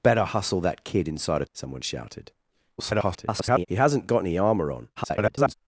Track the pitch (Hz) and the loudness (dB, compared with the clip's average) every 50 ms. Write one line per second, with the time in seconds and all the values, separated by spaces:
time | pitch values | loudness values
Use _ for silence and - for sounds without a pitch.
0 | - 123 117 113 101 92 - 107 95 - 101 92 87 90 - - _ - - 101 | 6 6 4 4 2 2 0 -2 -2 0 -2 0 0 0 -2 -2 _ -2 0 0
1 | 82 78 78 76 - - 80 71 71 - _ - - 67 65 64 65 - - 64 | 0 0 -4 -4 -2 0 0 0 -2 -4 _ -14 -12 -12 -10 -8 -8 -8 -8 -8
2 | 58 55 - - - - _ _ _ _ _ _ _ _ _ - - - 107 107 | -10 -12 -16 -18 -18 -20 _ _ _ _ _ _ _ _ _ -10 -6 -2 0 0
3 | 101 98 90 - - - 101 - - - 123 131 87 _ 90 104 135 147 143 127 | 0 0 -2 -2 -6 -6 -4 -4 0 2 2 2 2 _ 2 2 4 4 2 0
4 | 92 - 120 110 90 90 82 90 101 107 113 98 80 73 65 60 58 - _ - | 0 2 0 2 2 2 0 2 4 4 4 2 0 -2 -4 -6 -10 -16 _ -10
5 | - - - - 101 110 - 131 143 - - _ _ | -6 -4 -2 0 0 -2 2 2 0 0 0 _ _